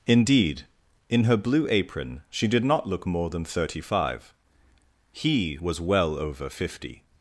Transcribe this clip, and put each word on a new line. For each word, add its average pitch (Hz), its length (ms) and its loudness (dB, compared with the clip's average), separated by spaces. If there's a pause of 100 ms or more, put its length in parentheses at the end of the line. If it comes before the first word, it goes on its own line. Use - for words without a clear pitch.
Indeed, 117 560 4 (460)
in 120 160 2
her 117 120 4
blue 127 320 0
apron 73 600 -2
she - 180 -2
did 113 160 4
not 147 240 2
look 92 180 -4
more 85 240 -2
than 82 140 -4
thirty 80 380 -4
five. 71 520 -4 (800)
He 92 480 0
was 85 220 -2
well 85 360 2
over 71 340 -6
fifty. 67 500 -8 (200)